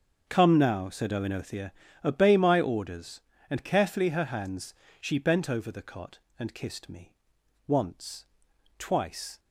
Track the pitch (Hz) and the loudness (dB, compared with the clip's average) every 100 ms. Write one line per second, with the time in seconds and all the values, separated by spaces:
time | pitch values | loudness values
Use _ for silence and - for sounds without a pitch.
0 | _ _ _ - 175 160 135 101 95 - | _ _ _ 4 6 8 6 2 -6 -6
1 | 104 104 98 95 - 101 98 _ _ _ | -4 -2 -2 -4 -6 -10 -10 _ _ _
2 | 156 139 196 202 180 175 147 110 92 85 | -4 4 6 6 6 4 2 -2 -4 -10
3 | - - _ _ _ 139 - 185 196 202 | -14 -20 _ _ _ -8 0 2 2 0
4 | 180 156 131 120 98 92 - _ _ _ | -2 -2 -4 -6 -6 -8 -12 _ _ _
5 | - 143 151 175 165 117 107 101 - 92 | -4 -2 2 0 0 -4 -6 -12 -14 -14
6 | 87 - _ _ 123 - 110 - - 90 | -16 -18 _ _ -8 -8 -12 -12 -16 -18
7 | 87 _ _ _ _ _ - 143 92 - | -20 _ _ _ _ _ -2 -2 -2 -10
8 | - - _ _ _ _ _ _ - 170 | -16 -16 _ _ _ _ _ _ -2 -2
9 | 85 - - - _ | -2 -10 -14 -16 _